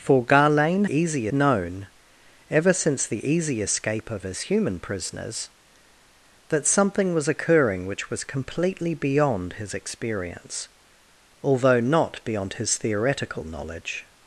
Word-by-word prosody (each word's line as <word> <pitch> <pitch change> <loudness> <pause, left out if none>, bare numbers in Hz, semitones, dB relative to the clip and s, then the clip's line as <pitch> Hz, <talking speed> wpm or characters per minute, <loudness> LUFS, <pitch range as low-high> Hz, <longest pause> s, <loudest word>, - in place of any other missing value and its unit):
For 135 -5 +4
Gharlane 150 +7 +5
easy 145 -7 0
known, 100 -10 +1 0.6
ever 175 +5 +5
since 160 -8 +1
the 115 0 -6
easy 145 -6 0
escape 110 +3 -1
of 105 -4 -8
his 95 -1 -6
human 195 - -1
prisoners, - - -7 1.0
that 150 -2 -1
something 200 0 +4
was 160 -2 0
occurring 140 - +3
which 100 +1 -7
was - - -5
completely 165 +5 -3
beyond 140 - 0
his 105 -3 -9
experience, 95 -3 -7 0.7
although 130 -2 +4
not 150 +7 +1
beyond 100 -5 -5
his 115 -3 +1
theoretical 115 - -2
knowledge. 80 0 -9
135 Hz, 120 wpm, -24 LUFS, 100-155 Hz, 1.0 s, Gharlane